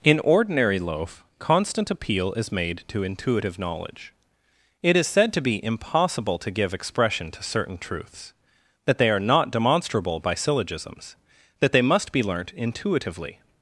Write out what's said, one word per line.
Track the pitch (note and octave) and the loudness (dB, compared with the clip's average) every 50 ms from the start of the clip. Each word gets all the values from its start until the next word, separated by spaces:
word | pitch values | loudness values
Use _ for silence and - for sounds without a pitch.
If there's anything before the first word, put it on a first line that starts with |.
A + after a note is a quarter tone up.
| - | 8
In | D#3 D3+ D#3 | 6 6 6
ordinary | - - D#3+ G#3 A#3 G#3 E3+ C#3 A#2+ G#2 G2 F#2+ | 6 4 4 4 4 2 2 2 2 2 2 0
loaf, | F2 E2+ D#2+ D2+ E2 - - - _ _ _ _ | -2 -4 -4 -4 -6 -8 -10 -20 _ _ _ _
constant | - - D#3+ F3+ G#3 - - A3+ G#3 - | 0 2 2 2 2 0 -2 -4 -2 -2
appeal | G3 - - - G#2+ F#2 F#2 G2 - | -4 -6 -2 -2 0 0 0 0 -2
is | A2+ A2 - G#2+ | -4 -4 -2 -2
made | F#2 F2 E2+ E2+ E2+ - | -2 -2 -2 -4 -6 -10
to | - - G#2 F#2+ | -8 -4 -4 -4
intuitive | F#2 G2 - - C3+ A#2+ G#2+ G#2+ G2 F2 G2+ | -4 -6 -4 -2 0 0 0 -2 -4 -4 -4
knowledge. | F#2+ F2 E2+ D#2+ E2 - - - - - _ _ _ _ _ _ _ _ _ _ _ _ _ _ - | -6 -6 -6 -6 -10 -12 -14 -16 -20 -20 _ _ _ _ _ _ _ _ _ _ _ _ _ _ 2
It | F3 F3 | 4 4
is | F3+ D#3 | 4 2
said | - - G3 A3 A#3 - | 4 4 4 4 4 2
to | E3+ | 0
be | C3+ B2+ A2 G2 - | 0 0 -2 0 -2
impossible | A2 A2+ A2+ - - - D#3 F3+ F3 - - G#2+ G2+ F2+ | -4 -4 -4 -4 -2 2 2 2 2 0 -4 -2 -2 -2
to | E2+ - A2 | -2 -4 -4
give | F#2 G#2+ G2+ F2+ | 0 0 0 0
expression | F#2 F2+ - - _ - A#2 G#2+ - - - A#2+ | -2 -6 -10 -6 _ 2 2 2 2 -4 -8 -10
to | - - | -12 -12
certain | - - - A2+ - - F#2+ - | -12 -4 -2 -2 -2 -2 -8 -12
truths; | - - F#2 D#2 D2 - - - - - _ _ _ _ _ _ _ _ _ _ _ | -8 -8 -8 -8 -8 -12 -18 -20 -20 -20 _ _ _ _ _ _ _ _ _ _ _
that | - B2+ - | -2 2 4
they | B2 A2 | 4 4
are | G#2+ G2 | 4 2
not | G2 A2 C3+ D#3+ D3+ - | 2 4 4 2 2 0
demonstrable | - A#2 A2+ B2 D3 F3 F3 - - A2 F2+ F#2 E2 D#2+ | -2 2 2 4 2 2 0 -2 -4 -2 -2 -2 -4 -2
by | - B2+ A#2+ | -2 -2 -2
syllogisms; | - - D3+ D3 C3+ G2 - F2 D2+ - - - - - - - _ _ _ _ _ _ _ _ _ | -2 -2 -2 0 0 -2 -4 -8 -10 -10 -14 -16 -18 -20 -20 -20 _ _ _ _ _ _ _ _ _
that | D3 C3+ | 0 4
they | - C3 | 4 4
must | B2 C3 E3+ G3+ - - | 4 6 2 2 0 0
be | - C#3 | -2 -2
learnt | A2 G2+ F2 F2 F#2 - - | 0 0 -2 -4 -6 -8 -8
intuitively. | - A#2+ A#2 A2+ - - G3+ F#3 C#3 - G2 D#2+ E2+ D#2+ - - _ _ _ _ _ | -6 -6 -6 -6 -4 -2 -2 -2 0 -2 -4 -8 -8 -10 -12 -12 _ _ _ _ _